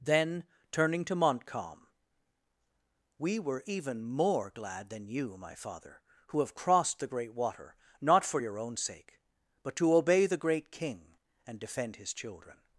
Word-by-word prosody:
Then, 160 +5 +3 0.3
turning 165 +2 +2
to 190 - -2
Montcalm: 155 -8 0 1.3
"We 175 +9 0
were 135 -12 -3
even 140 - -4
more 130 - +1
glad 100 -2 -10
than 110 -2 -11
you, 120 -4 -5
my 90 -3 -14
father, - - -13 0.3
who 150 - -2
have 145 - 0
crossed 180 -1 +4
the 140 - -4
great 120 -3 -6
water, 120 -1 -4 0.3
not - - +7
for - - 0
your 105 -3 -6
own 115 +1 -7
sake, - - -5 0.4
but - - -8
to 165 -1 +5
obey 175 +4 +7
the 185 -2 0
great 160 -2 0
King 85 - -8 0.3
and 115 -4 -12
defend 110 0 -6
his - - -5
children. - - -12
135 Hz, 160 wpm, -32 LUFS, 110-165 Hz, 1.3 s, not